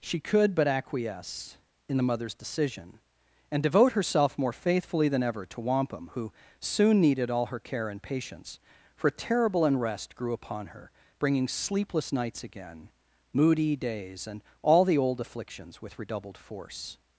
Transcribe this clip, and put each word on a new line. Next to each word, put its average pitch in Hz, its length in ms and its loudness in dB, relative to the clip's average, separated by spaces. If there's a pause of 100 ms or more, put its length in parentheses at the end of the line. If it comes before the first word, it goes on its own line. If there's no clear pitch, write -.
She - 180 -6
could 208 360 2
but 151 120 4
acquiesce 120 880 -4 (300)
in 135 100 0
the 127 60 2
mother's 117 300 0
decision, 110 680 -4 (520)
and 147 100 0
devote 180 300 6
herself 156 460 2
more 131 160 0
faithfully 175 560 2
than 135 120 2
ever 113 240 -2
to - 160 -10
Wampum, 113 520 -2
who 113 200 -8 (260)
soon 214 400 4
needed 131 300 4
all 120 180 0
her 123 120 -8
care 117 280 -6
and 101 140 -8
patience, - 580 -10 (360)
for - 140 2
a - 80 -2
terrible 214 480 2
unrest 123 500 -2
grew 120 180 -4
upon 107 340 -8
her, - 220 -18 (280)
bringing 139 300 2
sleepless - 640 -2
nights 120 320 -4
again, 85 460 -14 (440)
moody 156 420 4
days, 107 500 -8
and 107 160 -10 (200)
all 170 240 6
the 170 120 4
old 127 220 2
afflictions - 600 -10
with - 160 -14
redoubled 101 400 -8
force. - 640 -14 (180)